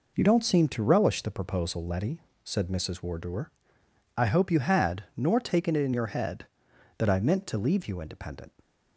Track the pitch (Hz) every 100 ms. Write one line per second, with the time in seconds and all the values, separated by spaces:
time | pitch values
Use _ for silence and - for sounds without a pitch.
0 | _ - 190 233 - 175 156 - 107 190
1 | 185 - - - 92 92 82 87 85 87
2 | 104 165 _ _ - - 90 92 - 85
3 | 87 82 90 92 156 _ _ _ _ _
4 | _ - 117 151 190 165 131 190 90 90
5 | - - 143 233 - 175 170 151 139 120
6 | 113 - 98 101 - _ _ _ _ _
7 | 107 95 117 190 - 110 113 190 - 90
8 | 78 - 78 71 - _ _ _ _